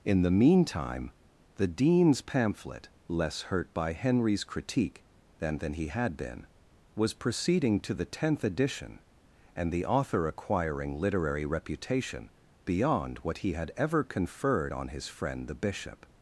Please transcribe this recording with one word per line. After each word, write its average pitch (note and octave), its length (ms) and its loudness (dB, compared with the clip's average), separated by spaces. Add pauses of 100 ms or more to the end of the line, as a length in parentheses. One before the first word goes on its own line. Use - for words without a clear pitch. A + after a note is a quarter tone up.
In F#2+ 200 4
the F2+ 80 4
meantime, F#2 800 4 (460)
the G2 100 2
dean's D3+ 540 6
pamphlet - 680 -2 (180)
(less E2 360 -2
hurt - 280 -4
by E2 220 -2
Henry's A2+ 500 2
critique - 640 -4 (320)
than D#2 220 -2
than D#2 160 -4
he D#2 140 -4
had G2+ 280 -4
been) A#1+ 300 -10 (480)
was G#2+ 180 0
proceeding B2+ 680 2
to - 120 -4
the F2+ 120 -2
tenth D#3 380 -2
edition, F#2+ 580 -2 (540)
and F2 160 -2
the F2 140 0
author A2 420 2
acquiring D2+ 680 -2
literary D#2 480 0
reputation D2+ 840 -4 (340)
beyond F#2 540 0
what E2 200 -4
he F#2+ 140 -2
had D#2+ 240 -6
ever D#3 260 0
conferred F#2 720 -2
on C2+ 180 -6
his C#2 180 -10
friend C2 400 -6
the D2+ 80 -8
bishop. F#2+ 500 -6 (160)